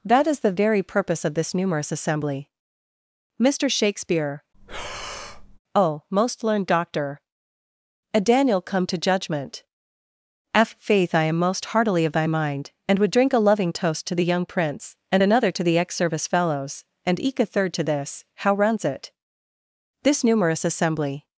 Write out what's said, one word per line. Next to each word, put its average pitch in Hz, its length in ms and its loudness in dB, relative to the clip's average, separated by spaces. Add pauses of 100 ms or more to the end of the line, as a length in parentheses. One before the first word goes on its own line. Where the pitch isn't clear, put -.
That 254 240 2
is 302 120 0
the 214 120 2
very 202 300 0
purpose 185 420 -4
of 160 120 -4
this 160 180 -4
numerous 180 380 -2
assembly. 147 580 -4 (880)
Mister 269 320 2
Shakespeare. 160 720 -2 (1300)
Oh, 160 340 2
most 214 340 0
learned 214 240 0
doctor, 156 520 -2 (960)
a 214 80 4
Daniel 233 400 4
come 185 260 -2
to 185 100 -4
judgment! 160 680 -4 (880)
F 220 260 2
faith 190 360 2
I 160 80 4
am 160 140 0
most 180 280 -2
heartily 208 400 2
of 151 80 -2
thy 160 140 0
mind, 151 440 -2 (160)
and 202 120 2
would 202 100 2
drink 254 240 2
a 247 60 2
loving 208 340 4
toast 160 340 -2
to 180 80 -4
the 175 100 2
young 175 200 0
Prince - 500 -4 (160)
and 196 120 4
another 208 320 4
to 185 100 -4
the 170 160 4
ex - 160 -2
Service 165 320 -2
fellows, 151 580 -2 (200)
and 180 160 0
eke - 180 -2
a 196 60 4
third 196 300 -2
to 165 100 -2
this, 143 400 -4 (100)
how 196 180 0
runs 208 300 0
it? - 280 -6 (920)
this 285 200 2
numerous 196 420 2
assembly. 156 600 -2 (140)